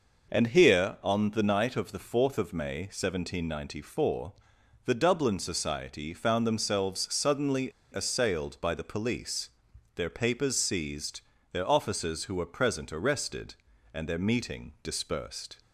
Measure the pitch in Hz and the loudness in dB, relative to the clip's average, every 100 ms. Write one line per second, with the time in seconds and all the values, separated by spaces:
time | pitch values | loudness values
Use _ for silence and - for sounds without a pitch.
0 | _ _ - 101 117 156 160 90 98 - | _ _ -2 2 6 8 10 8 4 0
1 | 95 101 104 110 104 101 123 120 95 95 | 0 2 2 2 2 2 2 -2 -6 -10
2 | - 117 135 135 92 85 71 69 95 - | -2 2 2 2 -2 -4 -4 -6 -8 -4
3 | 95 92 85 92 82 76 73 76 69 - | -2 -2 -4 -4 -4 -4 -6 -10 -8 0
4 | 135 64 71 - - _ _ - - 120 | 0 0 -6 -14 -20 _ _ -10 -2 2
5 | 165 185 131 95 - 85 82 71 65 - | 4 4 2 0 -4 -4 -4 -4 -6 -8
6 | 76 82 117 113 113 110 - 104 95 92 | -8 -2 0 2 2 0 0 0 0 -2
7 | - - 139 139 143 135 131 _ _ 98 | -4 0 0 2 0 0 -4 _ _ -6
8 | - - 120 82 71 - 85 80 80 107 | -4 0 2 2 -4 -4 -2 -2 -4 -4
9 | 117 - - - - _ _ - _ - | -2 -4 -4 -6 -8 _ _ -20 _ -4
10 | 82 - 117 120 139 - - 95 73 71 | -4 0 0 2 0 0 0 0 -2 -6
11 | - - _ _ _ 90 98 143 117 98 | -8 -12 _ _ _ -4 2 2 2 -2
12 | 85 78 - 92 85 - 123 80 69 80 | -2 -4 -4 -4 -4 0 0 0 -6 -4
13 | 117 143 - 62 53 - _ _ _ 78 | -2 -2 -4 -8 -12 -18 _ _ _ -8
14 | 80 82 98 120 - 64 64 - 78 - | -4 0 2 0 -2 -10 -12 -12 -8 -8
15 | - 78 57 - - - _ | -4 -4 -4 -12 -14 -18 _